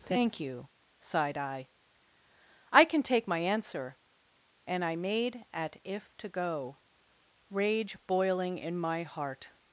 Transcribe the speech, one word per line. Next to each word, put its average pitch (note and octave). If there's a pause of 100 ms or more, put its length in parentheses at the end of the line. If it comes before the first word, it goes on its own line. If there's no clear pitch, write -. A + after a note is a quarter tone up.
"Thank A#3
you," C3 (300)
sighed D3
I. C3+ (1000)
"I D4+
can D#4+
take A#3+
my E3+
answer," E3+ (680)
and F3+
I E3
made A3
at D#3+
if G3
to G#3
go, D#3+ (720)
rage G#3 (100)
boiling F#3
in E3+
my E3
heart. D3 (220)